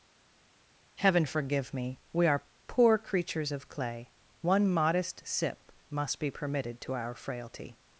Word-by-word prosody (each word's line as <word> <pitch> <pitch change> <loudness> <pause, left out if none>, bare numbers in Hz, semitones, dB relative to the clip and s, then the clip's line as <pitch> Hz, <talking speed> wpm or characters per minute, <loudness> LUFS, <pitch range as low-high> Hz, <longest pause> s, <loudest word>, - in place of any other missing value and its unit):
Heaven 175 -5 +5
forgive 140 -2 -1
me, 130 0 -4
we 170 0 +4
are 145 -3 +3 0.2
poor 230 -3 +7
creatures 175 -8 -2
of 140 0 -6
clay, 120 -3 -6 0.3
one 195 +3 +4
modest 175 +2 +1
sip - - -2 0.2
must 145 +1 -2
be 145 -3 -1
permitted 135 -5 -4
to 130 - -5
our 120 -1 -4
frailty." 120 -1 -9
145 Hz, 135 wpm, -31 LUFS, 130-175 Hz, 0.3 s, poor